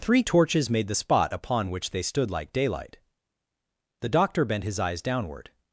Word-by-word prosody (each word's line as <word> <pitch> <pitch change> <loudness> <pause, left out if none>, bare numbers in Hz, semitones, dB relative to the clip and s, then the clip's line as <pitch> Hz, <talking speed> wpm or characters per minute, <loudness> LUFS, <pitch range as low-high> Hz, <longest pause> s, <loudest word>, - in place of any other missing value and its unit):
Three 245 +3 +4
torches 165 - +4
made 110 -3 0
the 105 - -3
spot - - +2
upon 110 -7 -3
which 90 0 -5
they 95 -2 -4
stood 125 +2 -1
like 80 -4 -7
daylight. 130 -3 -3 1.0
The - - -3
doctor - - +2
bent 105 -2 -3
his 105 0 -5
eyes 85 -4 -2
downward. 125 - -5
110 Hz, 180 wpm, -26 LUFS, 90-135 Hz, 1.0 s, Three